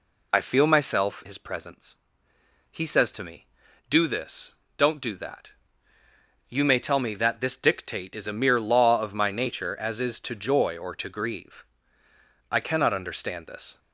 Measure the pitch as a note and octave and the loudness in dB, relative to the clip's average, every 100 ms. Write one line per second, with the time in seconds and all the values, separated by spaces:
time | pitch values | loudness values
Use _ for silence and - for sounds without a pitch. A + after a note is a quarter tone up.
0 | _ _ _ G2+ - B2+ D3+ D3+ C#3+ G#2 | _ _ _ -2 2 2 4 4 2 0
1 | G2+ - G2 G2 - F2+ E2+ D#2+ - - | 0 -2 -14 -14 -8 -10 -10 -16 -20 -20
2 | _ _ _ _ _ _ _ - D#3+ D3 | _ _ _ _ _ _ _ -8 2 4
3 | A#2+ - F2 E2 _ _ _ _ _ D#3+ | 2 -2 -12 -12 _ _ _ _ _ 2
4 | D#3+ G2 D2+ - - _ _ - D3 D3+ | 2 -2 -6 -12 -12 _ _ 2 2 2
5 | A#2 F#2 D#2+ - - _ _ _ _ _ | -6 -6 -10 -10 -20 _ _ _ _ _
6 | _ _ _ _ _ B2+ D3 B2+ - C#3 | _ _ _ _ _ 0 2 2 2 0
7 | A#2+ G2+ A#2 A2+ B2+ - - - - G#2+ | 0 0 0 0 -4 2 0 0 -6 -8
8 | F#2+ - G2+ G#2 C3 A#2+ A2 B2 A#2 A#2 | -8 -8 -6 0 2 2 4 6 6 4
9 | G#2+ G#2 G2+ G2+ B2+ - F2 F#2+ A2 A2 | 0 0 0 0 -4 -4 -6 -4 -6 -2
10 | B2 A2 - A2 G#2 C#3 G2 E2+ F2+ F2 | -4 -4 -8 -6 2 4 2 -2 -8 -8
11 | G2+ G#2 A2+ F#2+ - - - _ _ _ | -8 -4 -4 -4 -10 -20 -20 _ _ _
12 | _ _ _ _ _ A2+ - D#3+ C3+ G2 | _ _ _ _ _ -2 0 2 2 0
13 | F2+ - A2 F2 D#2+ - - - _ | -4 -6 -6 -6 -10 -14 -14 -16 _